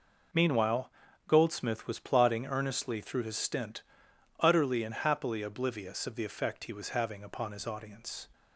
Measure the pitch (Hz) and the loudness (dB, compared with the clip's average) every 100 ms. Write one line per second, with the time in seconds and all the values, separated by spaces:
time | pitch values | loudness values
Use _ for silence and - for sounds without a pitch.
0 | _ _ _ 165 170 120 110 120 127 _ | _ _ _ 2 4 4 4 2 -4 _
1 | - _ - 156 160 - 123 113 - 110 | -20 _ 4 6 6 2 -2 -2 -4 -8
2 | - 131 120 117 135 135 139 131 - 110 | 2 6 6 4 -2 -2 -2 -4 -4 -6
3 | - 131 110 107 - 139 107 - _ _ | -4 -4 -4 -4 -4 -4 -4 -10 _ _
4 | - _ _ - 160 170 139 123 110 113 | -20 _ _ 2 4 6 2 0 -2 0
5 | 156 151 127 113 107 107 127 104 92 95 | 0 0 0 -2 -4 -4 -4 -4 -8 -8
6 | 123 113 107 - 120 - - 104 101 123 | -8 -6 -6 -2 -4 -4 -10 -8 -4 -2
7 | 113 101 101 - 110 104 113 107 107 104 | -2 -6 -10 -6 -6 -6 -8 -8 -12 -14
8 | - - - _ _ | -12 -12 -14 _ _